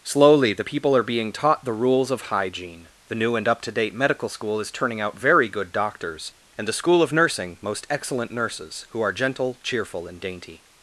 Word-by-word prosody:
Slowly 145 -5 +7
the - - -5
people 145 -2 0
are - - +5
being 115 -4 -3
taught 150 +1 +2
the 120 - -3
rules 130 +3 +2
of 125 -5 -2
hygiene. 90 -3 -5 0.2
The - - -6
new 115 +1 0
and 115 0 -1
up 115 - +2
to 115 - -7
date 105 -3 -1
medical 140 +4 0
school 110 -1 -5
is 105 - -6
turning 115 -5 -3
out 105 0 -4
very - - +5
good 90 -3 -7
doctors, 100 -7 -5 0.2
and - - -7
the - - 0
school 175 0 +4
of 150 -1 +1
nursing, 155 - +2
most 105 +1 -6
excellent 130 -5 -3
nurses, 115 -2 -6
who - - -7
are - - +1
gentle, 130 -1 -2
cheerful - - -4
and 90 -1 -16
dainty. 90 -4 -11
115 Hz, 210 wpm, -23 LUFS, 100-130 Hz, 0.2 s, Slowly